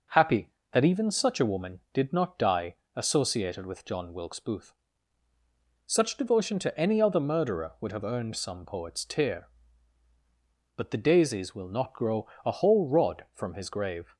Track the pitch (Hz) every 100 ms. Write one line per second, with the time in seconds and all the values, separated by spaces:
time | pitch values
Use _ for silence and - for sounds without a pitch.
0 | _ 156 156 113 - _ _ 127 147 185
1 | 220 - 262 - 117 95 92 92 _ -
2 | 135 175 180 - 107 87 85 - _ -
3 | - 156 127 120 92 92 92 92 - 92
4 | 87 87 85 - - 98 - _ _ _
5 | _ _ _ _ _ _ _ _ - -
6 | 220 - 247 226 196 196 151 - 175 214
7 | 214 180 143 160 143 87 80 - 107 107
8 | 101 123 113 107 - 90 90 95 85 -
9 | - - 139 87 - _ _ _ _ _
10 | _ _ _ _ _ _ _ - 120 117
11 | 143 175 151 107 92 101 92 110 131 -
12 | 113 110 - - 120 - 190 220 151 156
13 | 107 87 - - 98 87 92 104 98 85
14 | 85